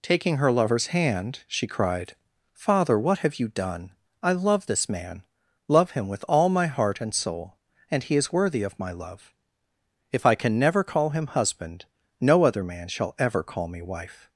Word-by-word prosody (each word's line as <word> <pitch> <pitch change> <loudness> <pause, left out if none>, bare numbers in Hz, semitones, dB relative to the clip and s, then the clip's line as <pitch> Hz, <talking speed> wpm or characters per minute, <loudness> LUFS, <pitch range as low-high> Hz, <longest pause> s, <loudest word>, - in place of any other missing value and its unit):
Taking 175 -2 +1
her 135 -2 +4
lover's 120 0 +2
hand, 135 - -1
she - - -3
cried: 90 -1 -3 0.4
"Father, 195 - +2
what 190 - +1
have 150 -2 -2
you 120 - -1
done? 95 -3 -7 0.3
I 180 0 +3
love 205 +2 +1
this - - 0
man, 90 +2 -8 0.4
love 165 +4 +5
him 95 - -4
with 100 +2 -8
all 155 +4 +5
my 180 -2 +2
heart 105 -9 -1
and 110 -3 -7
soul, 90 +1 -3 0.3
and 135 -4 -1
he 145 - 0
is 145 +2 +1
worthy 175 - +1
of 100 -1 -8
my 90 -1 -6
love. 90 +1 -14 0.8
If - - -2
I - - +7
can 115 -2 0
never 165 +8 +4
call 155 -4 0
him 155 -1 -3
husband, 90 -8 -3 0.3
no 155 +7 +6
other 100 -3 +3
man 90 -1 -10
shall - - -4
ever - - 0
call 85 -1 -7
me 85 0 -12
wife." 85 -1 -11
120 Hz, 190 wpm, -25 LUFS, -, 0.8 s, I